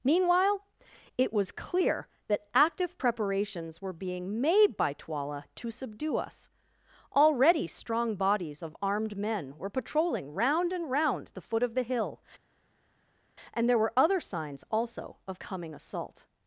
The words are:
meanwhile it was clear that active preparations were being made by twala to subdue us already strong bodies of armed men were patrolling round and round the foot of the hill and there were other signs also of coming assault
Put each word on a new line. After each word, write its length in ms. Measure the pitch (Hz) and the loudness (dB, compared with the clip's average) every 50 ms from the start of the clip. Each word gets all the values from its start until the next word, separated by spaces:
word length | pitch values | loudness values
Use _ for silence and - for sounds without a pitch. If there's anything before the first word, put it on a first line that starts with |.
| _ | _
meanwhile 600 | 247 311 370 370 349 349 359 381 392 415 392 _ _ _ _ - - - - - - _ | 4 4 4 4 4 4 4 4 4 2 0 _ _ _ _ -20 -20 -20 -20 -20 -8 _
it 160 | - 254 - - | 0 0 2 2
was 180 | 208 196 - | 0 0 0
clear 560 | - - - - - 359 339 226 135 101 151 _ _ _ _ | -4 -8 -8 -2 0 2 2 2 2 0 -4 _ _ _ _
that 200 | - 208 - - _ - | -2 -2 -2 -2 _ 4
active 440 | 254 294 330 - - 359 - - | 4 4 4 2 -2 -4 -4 -2
preparations 840 | - - 247 233 - 214 196 196 196 208 - - 180 165 165 160 - | 0 0 0 0 0 -2 0 0 0 -2 -2 -4 -6 -6 -6 -8 -6
were 120 | 196 190 175 | -8 -8 -6
being 460 | 160 190 180 180 180 180 190 208 226 | -6 -6 -6 -4 -4 -4 -4 -2 0
made 380 | 254 311 370 415 427 330 208 | 2 4 6 6 6 6 4
by 160 | - 175 147 139 | 0 -2 -2 -2
twala 520 | - - - 156 147 139 147 147 143 - _ _ | -6 -8 -6 -4 -4 -4 -4 -6 -8 -10 _ _
to 160 | - - 233 | -8 -6 -4
subdue 460 | 220 - 269 226 214 214 294 311 277 | -4 -4 -6 -6 -6 -6 -4 -2 0
us 320 | 185 - - - - - - _ _ _ _ _ _ _ _ - - - _ - | -2 -2 -2 -6 -8 -8 -10 _ _ _ _ _ _ _ _ -20 -20 -20 _ 2
already 520 | 277 302 311 302 240 254 311 359 311 - | 4 6 6 6 6 4 4 4 4 0
strong 480 | 254 - - - - 226 233 233 233 214 | -2 -4 -6 -4 -2 -2 0 0 -2 -2
bodies 460 | 170 190 196 208 202 180 151 147 - | 0 2 2 2 2 -2 -6 -6 -6
of 160 | 170 156 - - - | -8 -8 -6 -4 -2
armed 340 | 196 202 214 220 214 196 | 0 0 0 -2 -4 -4
men 380 | 196 202 214 226 190 147 131 143 | -4 -2 -2 -2 -2 -4 -6 -10
were 140 | 160 175 196 | -8 -8 -4
patrolling 640 | - 262 233 - - 302 330 349 277 190 143 143 147 | -4 -6 -6 0 0 2 2 2 0 -4 -4 -6 -4
round 380 | 175 220 269 302 339 359 339 | 0 0 0 2 0 0 -2
and 200 | 370 349 339 285 | -2 -4 -4 -2
round 400 | 254 285 320 277 202 151 107 - _ | 0 0 2 0 0 -2 -6 -8 _
the 80 | 175 | -14
foot 220 | - - 226 226 247 | -6 -4 -2 0 0
of 100 | 233 214 | 0 -2
the 80 | 254 | -4
hill 400 | 240 208 254 240 208 156 120 - _ _ - - _ _ _ _ _ _ _ _ _ _ _ _ _ _ _ _ _ _ _ - - - - | -2 -2 -2 -2 -2 -4 -6 -12 _ _ -20 -20 _ _ _ _ _ _ _ _ _ _ _ _ _ _ _ _ _ _ _ -20 -20 -8 -2
and 160 | 226 240 233 | 0 2 2
there 80 | 247 | 4
were 160 | 220 214 - - | 4 2 2 4
other 240 | 247 285 349 392 370 | 2 4 4 2 0
signs 440 | - - - 170 156 147 143 135 - _ | -2 -4 -4 -4 -6 -6 -8 -10 -6 _
also 460 | - 220 233 233 - - - - - _ _ | -2 -2 -2 -2 -4 -8 -8 -10 -14 _ _
of 120 | - 185 - | -10 -10 -10
coming 360 | - - 202 180 175 160 156 | -8 -8 -6 -6 -6 -8 -8
assault 520 | 147 - - - 175 147 - _ - - _ _ _ _ | -6 -6 -4 -4 -4 -6 -8 _ -20 -20 _ _ _ _